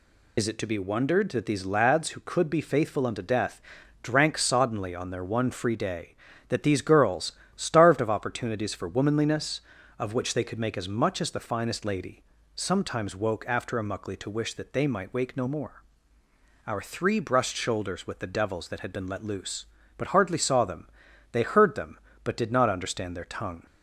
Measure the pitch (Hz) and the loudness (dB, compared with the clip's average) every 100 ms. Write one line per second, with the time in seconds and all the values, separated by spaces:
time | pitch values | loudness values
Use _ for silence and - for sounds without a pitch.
0 | _ _ _ - 107 110 107 107 92 107 | _ _ _ -2 -2 -4 -4 -4 -2 0
1 | 135 180 214 123 98 101 95 104 120 156 | 2 2 0 -2 -2 -4 0 4 6 4
2 | 156 - - - 160 160 - 139 156 151 | 0 -10 -4 0 0 0 0 0 0 0
3 | 127 101 92 123 95 - - - - - | -2 -2 0 0 0 -6 -20 -20 -20 -16
4 | - 127 156 - - 123 131 107 92 87 | 2 6 6 4 2 4 2 0 -6 -6
5 | 90 90 90 117 127 - 123 110 101 85 | -6 -6 -2 0 0 0 -2 0 -2 -4
6 | 82 _ - - _ 127 147 139 - 156 | -10 _ -20 -20 _ 0 2 2 6 6
7 | 113 85 - - - - - 160 170 160 | 6 2 -8 -12 -20 -10 4 8 10 8
8 | 110 101 104 - 117 107 104 - 90 107 | 2 0 -2 -6 -4 -2 -4 -4 -2 2
9 | 143 147 147 151 - - - - - - | 2 4 2 0 -4 -10 -14 -20 -20 -8
10 | 113 117 - 127 113 110 110 101 90 104 | -2 -2 0 -2 -2 -4 -4 -4 -6 -2
11 | 165 - 160 - - 117 117 107 104 95 | -2 -2 -6 -6 -6 -4 -2 -4 -4 -4
12 | 95 - _ _ _ - - 190 175 120 | -8 -16 _ _ _ -10 -2 0 0 -4
13 | 98 92 110 110 - 120 - 120 104 95 | -4 -2 -2 -2 -2 -4 -2 -4 -4 -6
14 | - 95 - 107 110 - - 127 147 104 | -8 -10 -6 -6 -6 -8 -6 -2 0 -2
15 | 95 127 127 - 127 151 120 - _ _ | -4 -4 -4 -4 -4 -6 -8 -14 _ _
16 | _ _ _ _ _ _ - 101 - - | _ _ _ _ _ _ -8 -6 -8 -2
17 | 180 214 143 127 - - - 110 101 87 | 0 0 2 2 2 -4 -2 -2 -2 -6
18 | - - 95 107 104 90 - 95 104 98 | -8 -8 -6 -2 -2 -4 -8 -10 -8 -8
19 | 92 95 104 98 - - - _ _ - | -8 -6 -6 -6 -6 -10 -12 _ _ -10
20 | - 185 185 160 - 131 101 82 - - | 2 2 2 0 2 2 2 -4 -14 -20
21 | - - _ 120 - 208 208 - 78 - | -20 -20 _ -2 2 6 6 2 -10 -14
22 | - _ - - 113 127 117 92 92 - | -20 _ -6 -2 0 4 2 2 -4 -6
23 | 90 87 85 - 101 85 - _ | -6 -8 -10 -8 -6 -8 -16 _